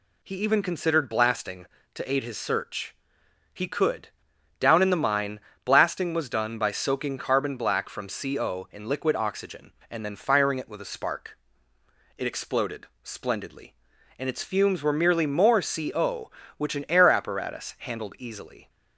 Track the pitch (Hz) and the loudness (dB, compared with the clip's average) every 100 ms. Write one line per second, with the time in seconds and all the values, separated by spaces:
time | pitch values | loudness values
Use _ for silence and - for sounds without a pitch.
0 | _ _ - 190 208 214 185 170 165 156 | _ _ -10 -4 2 2 0 0 4 4
1 | 127 113 120 120 - 92 87 _ _ - | 2 4 4 2 -6 -10 -14 _ _ -10
2 | - 139 120 107 - 123 - - - _ | -2 -2 -2 -8 -2 -2 -2 -10 -10 _
3 | _ _ _ _ _ - 180 - 185 82 | _ _ _ _ _ -8 -8 0 0 0
4 | - _ _ _ _ _ 131 165 190 175 | -10 _ _ _ _ _ 6 6 6 2
5 | 123 104 104 104 - _ - 135 160 - | 0 0 -4 -8 -16 _ 4 6 6 2
6 | 180 165 131 113 110 113 104 104 - 135 | -4 -2 -2 -2 -2 -2 -2 -2 -2 -2
7 | 143 135 - 135 139 127 110 98 - - | -2 -6 2 2 2 -2 0 0 -2 -10
8 | 98 - 139 135 113 92 92 101 107 143 | -10 -8 -4 -2 -2 -4 -8 -10 -4 0
9 | 160 135 107 - 92 - - _ _ 113 | 0 0 -2 -4 -12 -14 -16 _ _ -8
10 | 107 101 - 143 139 131 - 101 101 - | -8 -6 2 4 4 0 -6 -12 -12 -6
11 | 92 76 - - _ _ _ _ _ _ | -6 -6 -10 -20 _ _ _ _ _ _
12 | _ - 123 - - 123 101 76 - _ | _ -6 -4 -4 -2 0 0 -4 -14 _
13 | - - 123 110 90 - - _ _ _ | -16 -6 -2 -2 -4 -14 -20 _ _ _
14 | _ - 131 127 - 190 196 180 147 147 | _ -6 -6 -6 -4 2 2 2 0 2
15 | 175 165 151 143 214 226 - - 151 160 | 2 2 2 4 4 4 0 -6 -4 -2
16 | 147 82 65 - - _ 147 147 139 175 | -2 -2 -10 -18 -20 _ -4 -4 0 6
17 | 175 110 101 98 90 - - - - 113 | 6 6 0 -4 -4 -8 -12 -12 -10 -6
18 | 107 - 123 104 87 55 - _ _ | -8 -8 -10 -10 -14 -18 -20 _ _